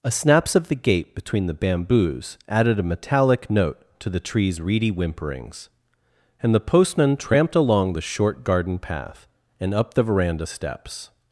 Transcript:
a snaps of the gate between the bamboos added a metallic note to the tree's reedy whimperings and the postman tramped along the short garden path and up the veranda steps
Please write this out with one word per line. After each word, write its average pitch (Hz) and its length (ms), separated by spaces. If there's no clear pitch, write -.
a 135 60
snaps 151 460
of 170 120
the 156 80
gate 98 380
between - 320
the 85 80
bamboos 87 920
added 113 320
a 95 40
metallic 127 680
note 95 340
to - 100
the 90 100
tree's 95 400
reedy 107 320
whimperings 78 800
and 113 140
the 107 60
postman 160 560
tramped 151 400
along 104 380
the 80 80
short 107 420
garden 90 340
path 69 500
and 95 140
up 110 220
the 123 80
veranda 87 420
steps - 640